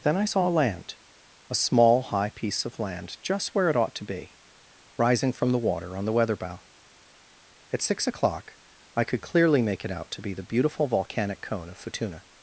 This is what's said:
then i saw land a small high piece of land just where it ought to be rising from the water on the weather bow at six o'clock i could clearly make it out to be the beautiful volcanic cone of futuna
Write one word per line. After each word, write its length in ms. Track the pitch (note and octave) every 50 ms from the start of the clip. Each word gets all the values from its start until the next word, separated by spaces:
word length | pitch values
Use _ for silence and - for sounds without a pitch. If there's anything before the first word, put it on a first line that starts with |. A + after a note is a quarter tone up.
| -
then 140 | D3+ D#3+
i 80 | F#3+ G#3+
saw 240 | G#3 - G3 F3+
land 480 | F3+ F3 E3 C#3 A2+ F2+ F2 - - - - - - - - - - - - - -
a 60 | -
small 480 | - - - B2+ A#2+ A#2+ A#2 A#2+ B2+ B2+
high 260 | - A2+ G2 G2+ G#2
piece 360 | - - - G#2 - - -
of 140 | A#2 - -
land 380 | A2 F#2+ F#2 F2 F2+ F2+ - -
just 320 | - - F#3+ G3 - - -
where 160 | G3+ F#3 E3+
it 60 | C#3+
ought 200 | B2 A2+ - -
to 100 | - A2
be 340 | - G2 F2 C#2+ - - - - - - - - - - - - - -
rising 360 | - A#2 A#2+ B2+ A#2 C3+ C3 A#2+
from 180 | - B2+ B2+
the 80 | B2+ B2
water 380 | A#2 G#2 E2+ E2+ F2+ F2+ F#2
on 80 | F#2+ G2+
the 80 | A2 A2
weather 240 | A#2 A#2 A2 G#2+
bow 240 | - F#2 F2+ F2 F#2 - - - - - - - - - - - - - - - - - - - - - - -
at 80 | A#2+
six 260 | - - G3+ - -
o'clock 500 | B3+ - - - G#2 E2 D#2+ - - - - - - - - - - -
i 80 | A#2 A#2
could 180 | - - A2+
clearly 400 | - - - E3+ E3+ E3 D3+ C3
make 220 | A#2 G#2+ G2 - -
it 80 | G2+
out 200 | F#2 E2+ D#2+ -
to 100 | - -
be 120 | G2+ G2+ F#2+
the 100 | G2 F#2
beautiful 440 | - A2 A#2+ C3+ D3+ - - D#3
volcanic 540 | B2+ B2 G2 F2+ - - A#2+ G#2 G2 G2+ -
cone 280 | - - - F2+ E2+ F2
of 80 | F2+
futuna 460 | - - - - - B2 G2+ E2 D#2+ - - - -